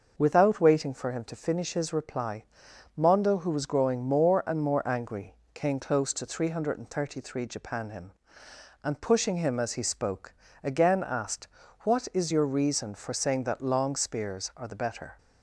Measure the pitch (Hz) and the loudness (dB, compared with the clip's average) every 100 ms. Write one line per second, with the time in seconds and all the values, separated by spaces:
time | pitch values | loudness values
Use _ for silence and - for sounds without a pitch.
0 | _ - 147 175 208 214 165 156 143 127 | _ 0 4 8 6 8 6 6 0 -6
1 | 127 123 113 120 - 165 175 175 160 156 | -6 -6 -8 -6 -4 -2 -2 -4 -2 -4
2 | - 135 117 104 - _ - - - - | -4 -6 -6 -8 -12 _ -20 -20 -16 2
3 | 160 196 202 196 170 147 139 139 131 123 | 4 6 4 0 0 -2 0 2 2 0
4 | 127 139 165 185 - 160 147 143 - 123 | 0 4 4 4 0 -2 0 0 0 -4
5 | 117 107 92 _ _ - 147 135 - 143 | -4 -8 -10 _ _ -4 -2 -2 0 0
6 | 135 - 123 - 165 165 151 - 117 - | 0 -6 -8 -4 -2 -2 -4 -4 -6 -6
7 | 143 135 - 131 120 - - 117 110 104 | -6 -8 -8 -6 -6 -8 -8 -6 -6 -10
8 | 90 _ _ - - - - _ - 147 | -14 _ _ -20 -20 -20 -20 _ -6 -6
9 | - 226 - 175 160 120 120 - 113 - | 2 2 2 0 0 0 -4 -4 -6 -2
10 | 107 95 - _ - - 147 135 170 190 | -4 -4 -10 _ -20 -8 -4 2 4 4
11 | 147 123 104 - - _ - _ - 247 | -2 -6 -6 -10 -12 _ -20 _ 0 0
12 | - 185 165 156 143 139 143 139 113 101 | 0 -2 0 2 2 2 2 0 -6 -10
13 | - 120 147 131 123 - 131 131 135 139 | -8 -2 0 0 -2 -4 0 0 0 -2
14 | - 120 104 95 - - 117 104 120 - | -4 -4 -4 -6 -10 -10 -12 -6 -6 -6
15 | - - _ _ | -16 -18 _ _